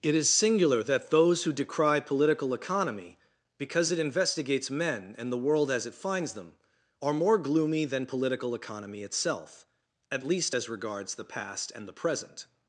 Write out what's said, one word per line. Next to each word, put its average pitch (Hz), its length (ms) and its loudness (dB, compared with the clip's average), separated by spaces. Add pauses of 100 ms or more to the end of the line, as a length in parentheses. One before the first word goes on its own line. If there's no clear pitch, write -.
It 151 120 2
is 156 160 4
singular 175 520 4
that 131 280 0
those 165 320 6
who 160 100 0
decry 147 460 2
political 143 560 2
economy, 120 640 -4 (400)
because 156 320 0
it 170 80 0
investigates 143 720 0
men 131 460 -2
and 123 140 -4
the 123 60 0
world 143 320 2
as 120 160 0
it 117 80 -10
finds 185 400 -4
them, 85 200 -14 (500)
are 143 100 0
more 165 240 4
gloomy 156 480 2
than 131 220 -2
political 127 480 -2
economy 104 480 -10
itself, 101 640 -4 (440)
at 131 160 -6
least 165 300 0
as 120 160 -2
regards 104 460 -8
the 110 100 -12
past 98 500 -10
and 107 140 -12
the 90 60 -18
present. - 540 -6 (220)